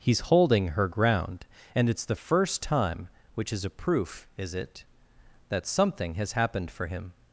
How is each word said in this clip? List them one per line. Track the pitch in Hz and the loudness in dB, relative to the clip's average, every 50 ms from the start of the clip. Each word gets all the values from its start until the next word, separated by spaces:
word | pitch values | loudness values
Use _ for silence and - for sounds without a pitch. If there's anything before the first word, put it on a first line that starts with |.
| - | 2
He's | 127 117 - | 2 2 2
holding | - - 160 175 180 147 120 104 95 87 | 2 4 6 6 6 6 4 4 2 0
her | 76 107 101 | 0 0 0
ground, | 90 - 104 107 117 110 92 85 - 92 90 - _ - - - - - | 0 2 2 4 4 4 2 0 -4 -8 -12 -16 _ -20 -20 -20 -4 0
and | 127 120 117 | 2 2 2
it's | 110 - - | 2 -2 -2
the | - 113 | -4 -4
first | - - - 160 185 196 - - - | -4 0 0 2 2 2 2 -2 -6
time | - - 156 139 107 85 82 - 90 - - - _ - - | -2 0 0 2 2 0 -2 -6 -10 -14 -18 -20 _ -10 -8
which | - 107 - | -6 -6 -4
is | 113 98 92 | -4 -4 -6
a | 95 | -6
proof, | - - - 175 175 131 90 - - - - - _ | -8 -6 -2 0 0 0 0 -2 -8 -18 -18 -16 _
is | - 95 85 87 | -10 -8 -6 -6
it? | 92 - - _ - - _ _ _ _ _ _ - - - - - - _ | -8 -8 -8 _ -20 -20 _ _ _ _ _ _ -20 -20 -20 -20 -20 -8 _
that | 101 92 - | -4 -4 -4
something | - - - 196 202 - - 95 85 80 | -2 0 2 2 2 0 -4 -6 -6 -4
has | 98 104 - | -4 -6 -4
happened | - 117 117 117 - 98 90 82 | 0 -2 -2 0 -2 -4 -6 -6
for | - - 92 | -6 -8 -8
him." | 82 90 90 90 92 - _ _ _ | -6 -6 -8 -10 -12 -18 _ _ _